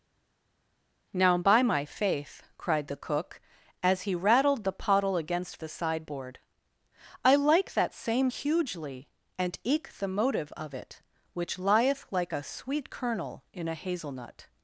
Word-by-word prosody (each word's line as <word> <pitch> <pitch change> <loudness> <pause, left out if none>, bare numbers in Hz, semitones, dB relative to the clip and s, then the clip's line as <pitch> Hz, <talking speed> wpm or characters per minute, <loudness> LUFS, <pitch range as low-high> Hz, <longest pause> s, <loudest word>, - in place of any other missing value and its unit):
"Now, 180 -1 +5
by 200 +7 +6
my 145 - +2
faith," 150 -4 -3 0.2
cried 155 -4 0
the 140 - -5
Cook, 150 +3 -4 0.4
as 185 +1 +3
he 195 -2 -1
rattled 230 +7 +4
the 190 -1 0
pottle 195 -1 +2
against 175 +2 -3
the 160 - -8
sideboard, 155 -6 -5 0.9
"I 260 +2 +9
like 300 +6 +4
that - - +1
same 250 +3 +1
hugely, 195 - -2 0.3
and 180 -3 -2
eke 300 +5 0
the 195 - -4
motive 200 - 0
of 155 -3 -9
it, 130 - -11 0.3
which 175 +1 -3
lieth 225 +9 +3
like 180 -2 -1
a 145 - -3
sweet 275 - -5
kernel 235 -7 -4
in 170 -2 -6
a 165 - -2
hazelnut." 150 -8 -7
185 Hz, 145 wpm, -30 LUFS, 160-235 Hz, 0.9 s, I